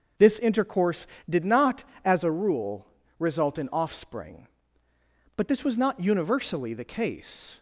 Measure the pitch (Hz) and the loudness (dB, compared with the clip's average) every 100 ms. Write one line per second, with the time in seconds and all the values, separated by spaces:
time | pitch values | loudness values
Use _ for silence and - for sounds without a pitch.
0 | _ _ 208 214 233 220 208 196 175 160 | _ _ 6 6 0 0 0 0 0 -2
1 | - - - 170 175 240 285 254 - - | -12 -18 -2 -2 2 4 4 0 -12 -4
2 | 190 180 170 160 208 135 101 101 - _ | 0 2 2 0 0 0 -2 -8 -12 _
3 | _ _ 165 151 147 160 135 160 160 - | _ _ -2 0 -2 -2 -4 -4 -4 -8
4 | - 113 82 82 - _ _ _ _ _ | -12 -12 -12 -18 -20 _ _ _ _ _
5 | _ _ _ - 208 269 285 226 269 - | _ _ _ -6 -2 0 0 0 0 0
6 | 180 202 160 254 - 156 120 113 123 - | 0 0 0 -2 -2 -6 -6 -8 -10 -4
7 | 214 92 - - - - | -4 -6 -12 -16 -16 -18